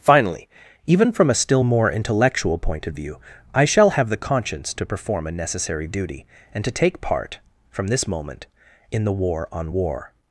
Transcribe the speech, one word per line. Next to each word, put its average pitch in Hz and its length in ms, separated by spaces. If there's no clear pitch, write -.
Finally, 123 480
even 202 240
from 175 180
a 117 60
still 131 280
more 117 300
intellectual 107 680
point 78 300
of 80 80
view, 76 220
I 139 120
shall 202 260
have 123 180
the 107 80
conscience - 580
to 101 100
perform 92 420
a 80 40
necessary 82 560
duty, 82 380
and 110 100
to 123 80
take - 300
part, - 380
from 98 200
this 127 180
moment, 76 400
in 110 120
the 107 80
"war 90 400
on 82 220
war. 82 420